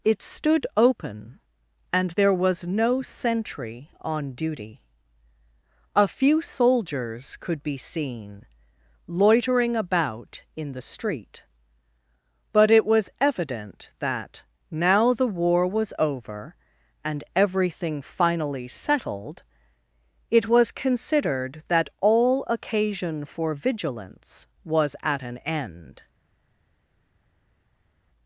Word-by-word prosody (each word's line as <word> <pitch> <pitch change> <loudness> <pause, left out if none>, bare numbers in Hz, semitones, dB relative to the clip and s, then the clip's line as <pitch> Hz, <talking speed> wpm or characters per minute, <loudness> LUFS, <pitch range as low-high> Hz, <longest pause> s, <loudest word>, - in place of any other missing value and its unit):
It 220 0 +3
stood 320 -4 +1
open, 130 - +1 0.5
and 185 -1 +2
there 200 +3 +3
was 185 -1 0
no 225 +8 +1
sentry 215 - -4
on 155 -3 -4
duty. 125 -6 -7 1.1
A 205 0 +5
few 290 +9 +3
soldiers 155 - 0
could 165 -5 -5
be 145 -1 -5
seen, 120 - -6 0.6
loitering 235 +7 +3
about 170 - -2
in 155 -3 -7
the 130 -1 -9
street; 155 - -5 1.1
but 215 +1 +6
it 225 -1 +8
was 220 -2 +3
evident 145 - -2
that, - - -5 0.3
now 190 +9 +4
the 255 +1 +1
war 175 -3 +2
was 220 +2 -2
over 120 -9 -3 0.5
and 150 -1 -5
everything 180 -5 0
finally 150 -6 -1
settled, 230 - -2 0.9
it 230 -1 +5
was 235 0 +6
considered 165 - -1
that 165 -1 +2
all 240 +6 +4
occasion 205 -9 -2
for 160 +1 -4
vigilance 145 - -5 0.2
was 155 -3 0
at 145 -3 -1
an 120 0 -9
end. 110 - -7
175 Hz, 100 wpm, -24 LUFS, 140-225 Hz, 1.1 s, it